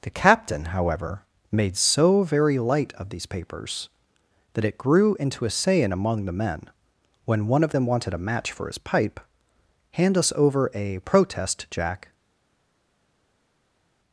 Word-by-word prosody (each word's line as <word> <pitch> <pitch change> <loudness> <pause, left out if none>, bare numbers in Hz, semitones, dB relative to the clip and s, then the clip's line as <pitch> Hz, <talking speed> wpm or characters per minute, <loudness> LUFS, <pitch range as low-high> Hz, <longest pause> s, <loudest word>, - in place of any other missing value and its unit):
The - - -9
Captain, 75 +1 +4
however, 85 +1 -4 0.3
made 105 -3 -1
so 160 - +6
very 150 -4 +2
light 130 +3 0
of 95 - -13
these 90 - -9
papers, - - -8 0.6
that 115 - -2
it 105 - -3
grew 195 +9 +4
into 135 -5 -4
a - - -1
saying 170 - +2
among 105 +3 -2
the 95 - -5
men, 105 +5 -4 0.6
when 110 -2 -1
one 140 +6 +3
of 155 - -1
them 135 -4 0
wanted 120 -4 -2
a 85 +1 -6
match 115 +2 -3
for - - -9
his - - -9
pipe,' - - -2 0.7
Hand 185 +2 +2
us 170 - +3
over 140 -3 +2
a 100 -1 -6
Protest, 95 - +1
Jack 85 +3 -6
115 Hz, 150 wpm, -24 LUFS, 95-145 Hz, 0.7 s, so